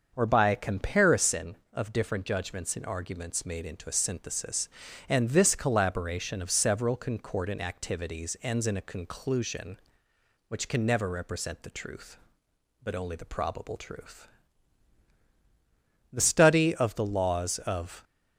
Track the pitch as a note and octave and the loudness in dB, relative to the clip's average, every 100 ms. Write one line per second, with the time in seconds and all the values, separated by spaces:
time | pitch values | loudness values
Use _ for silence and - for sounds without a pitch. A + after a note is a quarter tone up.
0 | _ - A2+ A#2+ G#2 G2+ - G2 - G3+ | _ -2 4 6 6 4 -2 -2 0 6
1 | F#3+ A2+ - F2 E2 - _ - G#2+ A2+ | 6 6 4 0 -8 -14 _ -6 -2 -2
2 | G#2+ G#2 F#2+ G2 - F#2+ E2+ - - F#2 | 0 -2 -2 -2 -2 -8 -6 -6 -4 -6
3 | F2+ F2 E2+ - F2+ E2 E2 D#2 - - | -6 -8 -6 -6 -4 -6 -6 -10 -4 -2
4 | - F2+ - - - - - - - - | -2 -4 -6 -8 -4 -6 -6 -10 -18 -18
5 | - C3+ A#2 D3+ G3 - C#3+ A2 F#2+ F#2 | 0 2 4 6 6 4 2 4 2 0
6 | E2+ F2 - G#2 F2+ - A#2+ G#2 A#2+ B2 | -4 -4 -4 -6 -2 2 2 2 0 0
7 | - A2+ - G2 F2+ F#2+ F2 - - F2 | -4 -6 -4 -4 -2 -4 -6 -6 -6 -4
8 | E2+ E2 E2+ - C3+ A#2 A2+ G2 - G2 | -4 -6 -6 -6 -2 0 0 -2 -4 -10
9 | E2+ - - B2+ A2 - - G2 _ _ | -8 -8 -2 0 -2 -6 -10 -14 _ _
10 | _ _ _ _ _ A2 - C3+ A2 A#2+ | _ _ _ _ _ -8 -2 0 2 2
11 | G2 F2+ F2+ F2+ - E2+ - - - - | 0 -4 -6 -6 -6 -8 -12 -12 -12 -14
12 | - - _ _ _ _ _ _ A2 F#2 | -16 -20 _ _ _ _ _ _ -6 -4
13 | F2+ E2 - - E2 - - - - - | -6 -8 -6 -4 -2 -4 -10 -10 -10 -14
14 | - - - _ _ _ _ _ _ _ | -14 -20 -20 _ _ _ _ _ _ _
15 | _ _ _ _ _ _ _ _ _ _ | _ _ _ _ _ _ _ _ _ _
16 | _ B2 - - D#3+ D#3+ D#3+ - A#2+ - | _ 0 2 8 8 8 4 2 0 2
17 | G#2 G2+ F#2 F2 F2+ - - F#2 F2 - | 0 2 2 2 -2 -4 -4 -4 -6 -14
18 | _ _ _ | _ _ _